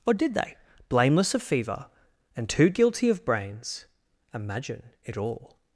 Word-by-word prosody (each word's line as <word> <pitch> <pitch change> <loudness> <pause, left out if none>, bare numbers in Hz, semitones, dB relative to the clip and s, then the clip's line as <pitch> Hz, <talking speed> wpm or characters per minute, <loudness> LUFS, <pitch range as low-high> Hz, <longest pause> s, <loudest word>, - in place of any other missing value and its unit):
Or 235 - +5
did 320 +5 0
they, - - -3 0.3
blameless 145 +9 +4
of 265 - -1
fever, 130 -7 -3 0.5
and 115 -2 -7
too 155 +6 +6
guilty 235 +4 +3
of 220 -6 0
brains, 105 +2 -4 0.5
imagine 115 +3 -8 0.2
it 115 - -10
all? 115 +3 -7
130 Hz, 145 wpm, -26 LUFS, -, 0.5 s, too